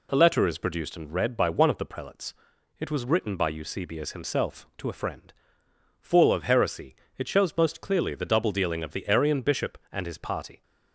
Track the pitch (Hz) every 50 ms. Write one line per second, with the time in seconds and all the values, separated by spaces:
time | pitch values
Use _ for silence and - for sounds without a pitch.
0 | _ - 139 135 165 165 - 123 101 87 80 - - 92 78 85 78 - - 85
1 | 78 73 78 90 104 127 120 101 90 85 82 101 156 156 - - - - - -
2 | 73 69 - _ - - - _ _ _ _ _ _ _ _ _ 160 131 151 135
3 | 120 123 151 185 - 107 98 82 85 78 78 78 78 - - 98 90 78 82 78
4 | 78 - - 82 82 - - 143 117 78 - - - _ _ - - 123 98 -
5 | - 90 76 69 _ - _ _ _ _ _ _ _ _ _ _ _ _ _ _
6 | _ - 175 175 160 120 101 85 76 - 127 127 107 - - - 78 65 - _
7 | _ _ _ - 127 - - 196 202 165 - - 165 156 - - - - 196 185
8 | - 85 73 69 - 82 110 113 107 110 87 98 92 87 82 82 82 76 - 101
9 | - - 101 120 143 151 151 139 113 143 139 - - - - - _ _ - 98
10 | 92 87 80 - - - 98 80 - - - _ _ _ _ _ _ _